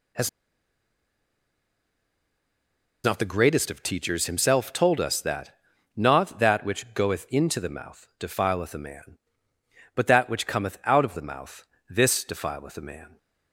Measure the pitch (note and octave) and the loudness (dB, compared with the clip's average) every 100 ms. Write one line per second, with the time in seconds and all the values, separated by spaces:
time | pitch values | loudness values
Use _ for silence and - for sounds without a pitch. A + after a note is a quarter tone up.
0 | _ - B2 _ _ _ _ _ _ _ | _ -6 -6 _ _ _ _ _ _ _
1 | _ _ _ _ _ _ _ _ _ _ | _ _ _ _ _ _ _ _ _ _
2 | _ _ _ _ _ _ _ _ _ _ | _ _ _ _ _ _ _ _ _ _
3 | A2+ G2+ G2 F#2+ B2+ D#3 - - - F2+ | -2 0 -2 4 4 4 -2 -6 -6 -6
4 | - E2+ - F2 - C3 - - F3 D#3+ | -4 -4 -2 0 2 2 0 0 2 2
5 | D2 - D#2+ C#2+ C2+ _ _ _ _ - | -2 -2 -4 -6 -10 _ _ _ _ 0
6 | A#2 D3+ F#3+ - A2+ G#2 F#2+ G2 - - | 4 4 2 2 4 4 -2 -6 -6 -2
7 | G2+ F#2 - C3 D#3+ - F2 C#2+ - - | 0 0 -2 0 0 -2 -6 -8 -14 -20
8 | - _ F2 - F#2+ F#2 E2 D2+ D2 C#2+ | -20 _ -8 0 0 0 -4 -10 -12 -16
9 | - D#2 _ _ _ _ _ _ - - | -20 -20 _ _ _ _ _ _ -8 -4
10 | A#2 B2 B2 A2+ - A2+ G2 - A#2 C#3 | 4 4 4 -4 -2 -2 -4 -4 2 4
11 | C3 E2+ D2 C2+ C2+ - _ _ _ F#2+ | 2 -4 -10 -12 -14 -18 _ _ _ 2
12 | C3 - - - D#2+ C#2+ C#2+ - D2 D2 | 2 2 -4 -6 -6 -6 -10 -12 -12 -14
13 | D2+ - _ _ _ | -18 -20 _ _ _